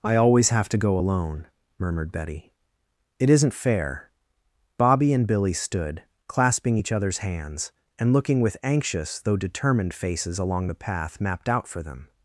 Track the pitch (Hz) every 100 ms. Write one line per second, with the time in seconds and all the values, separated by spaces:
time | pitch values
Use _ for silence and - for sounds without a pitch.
0 | 107 113 117 120 120 117 101 110 104 92
1 | 92 95 80 76 - _ _ _ 90 82
2 | 80 85 78 78 _ _ _ _ _ _
3 | _ _ 131 147 139 - 131 104 73 67
4 | - _ _ _ _ _ _ - 123 135
5 | 143 131 110 107 98 85 - 95 78 82
6 | _ _ - - 127 117 127 113 101 107
7 | 98 - 101 85 76 76 - _ _ -
8 | 117 135 139 131 110 - 131 147 - 87
9 | 78 - 104 101 95 - 139 123 90 -
10 | 92 85 - 87 92 90 92 87 - 92
11 | 80 - 98 90 - 120 - 87 76 64
12 | 73 _